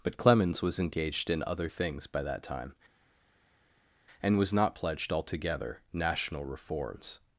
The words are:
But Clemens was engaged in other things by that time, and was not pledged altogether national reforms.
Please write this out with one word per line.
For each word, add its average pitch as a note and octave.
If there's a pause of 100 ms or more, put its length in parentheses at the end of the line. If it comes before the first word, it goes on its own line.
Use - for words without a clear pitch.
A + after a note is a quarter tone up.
But -
Clemens G#2+
was F2
engaged D#2+
in D#2+
other E2+
things D#2+
by C#2+
that C#2
time, B1+ (1500)
and G2+
was G2
not G#2
pledged -
altogether D#2+ (120)
national E2
reforms. C2+ (180)